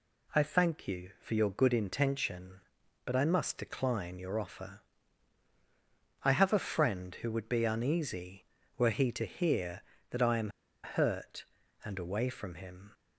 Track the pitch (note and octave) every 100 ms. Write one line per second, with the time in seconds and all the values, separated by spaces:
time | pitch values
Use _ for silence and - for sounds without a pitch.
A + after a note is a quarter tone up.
0 | _ _ _ D3+ D3 - F3 D3+ - F2+
1 | F2+ - - A2 G#2 F#2+ C3 A#2 G2+ -
2 | C#3 C#3 - F2+ F#2 F#2 _ _ _ _
3 | - B2+ D3 F3 - - - - C3 A2+
4 | F2 F#2 F#2 G#2+ G#2 - F#2+ G2+ _ _
5 | _ _ _ _ _ _ _ _ _ _
6 | _ _ C3+ C3 F#3+ G#3 - - C#3 F#2
7 | F2+ E2+ A#2 A2+ A2 A#2+ A2+ A2 B2 E3+
8 | D3 F#2 F2+ G2 _ _ _ - A#2+ A2
9 | B2+ - A2+ - F3 A#2 F2 F2 - _
10 | _ A#2+ A#2+ A#2 G#2+ - _ _ - -
11 | C3+ F#2 - - - _ _ _ G#2+ F#2+
12 | F2 G2+ B2+ - F#2 E2+ F#2+ F#2 G2+ -
13 | _